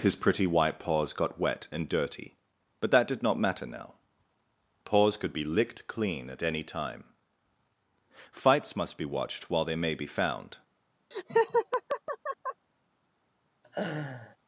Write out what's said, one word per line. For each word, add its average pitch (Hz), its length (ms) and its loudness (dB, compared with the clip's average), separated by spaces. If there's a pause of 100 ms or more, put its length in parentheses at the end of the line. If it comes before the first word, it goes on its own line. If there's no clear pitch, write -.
His 98 140 4
pretty 95 320 4
white 80 320 4
paws 78 340 0
got - 260 -2
wet 80 320 0
and 80 160 -4
dirty, 78 460 -2 (460)
but 110 100 0
that 120 180 6
did 127 140 -4
not 110 180 2
matter 95 280 0
now. 52 260 -14 (880)
Paws 104 320 4
could 87 160 -4
be 78 120 -4
licked 87 420 -2
clean 85 460 -4
at 65 100 -8
any 80 220 -2
time. 69 400 -8 (1300)
Fights - 440 4
must 85 220 -4
be 80 80 -4
watched 69 460 -4
while 82 120 2
they 80 120 0
may 82 180 0
be 73 140 -6
found. 62 500 -4 (4000)